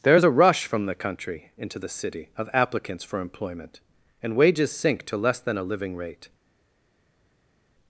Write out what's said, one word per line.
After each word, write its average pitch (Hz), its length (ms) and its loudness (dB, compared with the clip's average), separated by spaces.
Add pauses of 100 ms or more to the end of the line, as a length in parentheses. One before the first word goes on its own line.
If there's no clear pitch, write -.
There 139 120 8
is 175 120 8
a 170 80 6
rush 165 360 4
from 104 180 -2
the 98 80 -4
country 87 640 -8
into 107 220 -10
the 92 100 -8
city 82 480 -8
of 110 160 -8
applicants 117 500 -2
for - 160 -8
employment, 87 640 -10 (400)
and 113 160 -4
wages 151 340 4
sink - 340 -2
to - 120 -6
less 120 220 0
than 110 180 -4
a 95 60 -4
living 95 320 -6
rate. 87 340 -12 (1600)